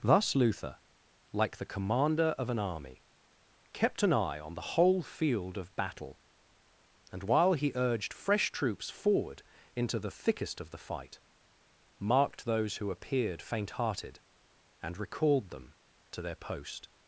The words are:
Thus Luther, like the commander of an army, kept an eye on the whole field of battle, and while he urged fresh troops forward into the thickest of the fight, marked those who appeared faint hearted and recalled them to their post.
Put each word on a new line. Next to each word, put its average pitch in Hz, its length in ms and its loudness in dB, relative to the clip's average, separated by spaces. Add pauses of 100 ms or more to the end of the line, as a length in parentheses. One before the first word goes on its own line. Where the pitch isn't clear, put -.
Thus 165 320 6
Luther, 117 420 2 (540)
like 104 260 0
the - 160 -8
commander 147 680 2
of 120 100 -2
an 120 80 0
army, 80 460 -4 (680)
kept - 300 0
an 196 100 4
eye 87 280 2
on 78 160 -10
the - 200 -8
whole 185 280 6
field 101 560 -2
of 90 160 -10
battle, 78 420 -6 (960)
and 92 100 -8
while 151 320 4
he 143 220 0
urged 123 360 0
fresh - 400 0
troops - 380 -2
forward 110 560 0 (320)
into 120 240 0
the 98 120 -4
thickest - 500 -2
of 82 100 -10
the - 60 -12
fight, - 420 -10 (800)
marked 131 460 2
those 110 320 0
who 101 140 -4
appeared 98 500 -2
faint 107 300 -4
hearted - 500 -4 (600)
and 87 160 -8
recalled 127 520 0
them 65 240 -14 (400)
to - 80 -8
their 85 160 -6
post. - 520 -10 (180)